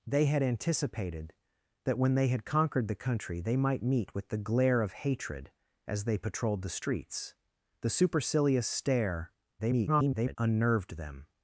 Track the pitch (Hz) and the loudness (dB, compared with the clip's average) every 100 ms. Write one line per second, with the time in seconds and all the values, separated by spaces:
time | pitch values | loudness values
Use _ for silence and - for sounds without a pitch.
0 | - 143 147 147 131 117 - 160 139 - | 0 2 2 2 2 0 0 0 -2 -2
1 | 92 80 78 _ _ _ _ _ - 120 | -6 -6 -10 _ _ _ _ _ -2 2
2 | 131 131 135 123 - 151 156 135 110 101 | 4 4 2 0 0 0 2 0 0 -2
3 | 131 113 - 87 92 127 135 135 120 131 | -2 -2 -2 -4 0 0 2 0 0 0
4 | 98 101 - 107 101 120 131 123 104 - | 0 -6 -4 -6 0 2 4 2 0 -2
5 | 139 131 - 69 67 _ _ _ - 104 | -4 -4 -4 -8 -10 _ _ _ -6 -4
6 | 107 107 104 - 113 104 95 - - 98 | 0 -2 -2 -2 -2 -2 -4 -6 -4 -4
7 | - - - _ _ _ _ _ 120 - | -4 -10 -10 _ _ _ _ _ -2 2
8 | 180 160 - 156 143 127 117 - - 127 | 2 2 0 2 4 2 0 -4 0 0
9 | 104 85 82 _ _ _ 110 123 107 151 | 0 -2 -6 _ _ _ 0 2 2 2
10 | 139 110 123 - 113 110 117 113 90 80 | 2 0 -2 0 0 2 4 2 0 -8
11 | 76 69 69 _ | -8 -10 -16 _